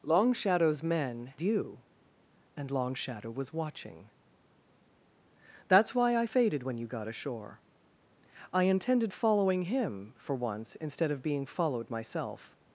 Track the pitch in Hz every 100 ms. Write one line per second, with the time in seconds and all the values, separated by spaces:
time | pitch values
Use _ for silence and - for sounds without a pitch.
0 | 143 170 240 240 202 175 165 147 160 165
1 | 135 117 123 135 180 220 120 101 _ _
2 | _ _ _ _ _ - 139 135 127 131
3 | - 113 113 117 135 160 156 - 107 80
4 | 107 _ _ _ _ _ _ _ _ _
5 | _ _ _ _ - - - 185 220 247
6 | 240 233 233 254 233 226 123 120 117 117
7 | 107 113 139 117 104 - _ _ _ _
8 | _ _ _ - - 180 185 190 - 254
9 | 220 - 220 208 196 185 175 262 185 98
10 | 101 - - 131 120 104 110 - 151 -
11 | 156 143 147 143 135 - 165 123 113 117
12 | 113 170 117 107 - _ _